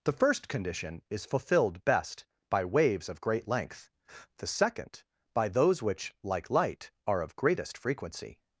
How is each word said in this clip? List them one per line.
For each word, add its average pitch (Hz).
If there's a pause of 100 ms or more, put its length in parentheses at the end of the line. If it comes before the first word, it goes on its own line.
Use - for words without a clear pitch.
The 143
first -
condition 85
is 104
fulfilled 131
best 113 (240)
by 98
waves 107
of 87
great 113
length; 107 (460)
the -
second - (320)
by 113
those 135
which, 101
like 92
light, 131 (160)
are 95
of 78
greatest 131
frequency. - (180)